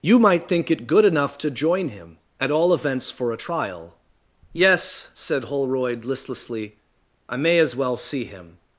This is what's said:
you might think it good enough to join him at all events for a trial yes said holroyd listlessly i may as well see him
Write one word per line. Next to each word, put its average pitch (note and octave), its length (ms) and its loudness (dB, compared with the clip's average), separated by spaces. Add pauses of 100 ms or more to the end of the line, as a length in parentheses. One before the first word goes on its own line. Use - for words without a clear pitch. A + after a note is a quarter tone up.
you G#3 140 6
might F#3+ 300 4
think E3+ 240 0
it B2 160 -2
good G3 180 4
enough D3+ 320 2
to D3+ 140 -2
join D#3+ 380 -2
him E2+ 280 -14 (220)
at C3+ 100 0
all E3 240 2
events C3+ 380 -2
for A#2+ 200 -4
a A2+ 60 -6
trial G2 640 -6 (560)
yes F3+ 600 2
said C#3 300 -4
holroyd B2+ 640 -2
listlessly A#2 680 -6 (520)
i B2 80 -6
may E3 220 2
as C3+ 180 2
well B2+ 220 0
see C3 260 -4
him F2+ 360 -16 (200)